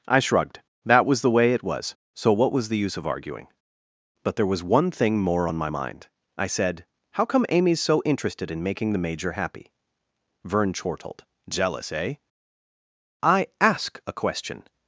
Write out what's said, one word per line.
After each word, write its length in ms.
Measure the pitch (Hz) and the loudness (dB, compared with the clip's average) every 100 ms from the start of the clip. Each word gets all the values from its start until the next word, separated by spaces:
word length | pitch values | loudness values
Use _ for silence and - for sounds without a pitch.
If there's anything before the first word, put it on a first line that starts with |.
| - | 2
I 120 | 131 | 2
shrugged. 400 | - 98 76 - _ _ | 4 0 0 -10 _ _
That 200 | 113 123 | 4 4
was 160 | 107 127 | 6 2
the 100 | 131 | 4
way 220 | 120 120 | 4 4
it 100 | 123 | 2
was, 320 | 92 69 - - _ | -2 -6 -8 -14 _
so 200 | - 117 | 0 2
what 180 | 104 127 | 4 2
was 180 | 139 107 | 2 -2
the 80 | 110 | -2
use 200 | 101 - | -2 -4
of 80 | 80 | -6
arguing? 400 | 67 71 60 - _ _ _ _ _ _ _ | -6 -8 -12 -14 _ _ _ _ _ _ _
But 120 | - | -4
there 100 | 104 | 0
was 180 | 98 95 | 0 0
one 280 | 87 120 180 | 2 2 2
thing 280 | - 110 107 | 0 0 2
more 280 | 92 87 | 2 2
on 120 | 85 82 | 0 -2
my 140 | 78 | -4
mind. 400 | 73 64 50 - _ _ - | -4 -8 -10 -20 _ _ -8
I 80 | 95 | -6
said: 380 | - 92 85 - _ _ | -2 -2 -4 -14 _ _
"How 140 | - 226 | -4 0
come 200 | 262 233 | 0 2
Amy's 320 | 175 180 165 | 2 2 0
so 220 | - 156 | 0 0
interested 460 | 151 139 104 - 85 | 2 0 -2 -4 -6
in 120 | 80 | -4
making 300 | 90 98 107 | -4 -2 -2
the 60 | 101 | 0
Major 340 | 85 80 90 | -2 -4 -6
happy?" 400 | 92 87 - - _ _ _ _ _ _ _ | -4 -6 -8 -20 _ _ _ _ _ _ _
Vern 280 | 95 101 101 | -2 0 0
chortled. 520 | 90 90 73 - - _ _ - | -2 -6 -6 -12 -16 _ _ -10
"Jealous, 440 | 85 92 67 - | -2 -2 -2 -8
eh?" 220 | 78 92 143 _ _ _ _ _ _ _ _ _ _ | -6 -6 -8 _ _ _ _ _ _ _ _ _ _
"I 260 | 156 190 - _ | 2 2 0 _
ask 400 | 214 180 - - - | 2 2 -8 -12 -12
a 40 | |
question!" 520 | - 101 - - 58 _ _ | -4 -4 -4 -10 -14 _ _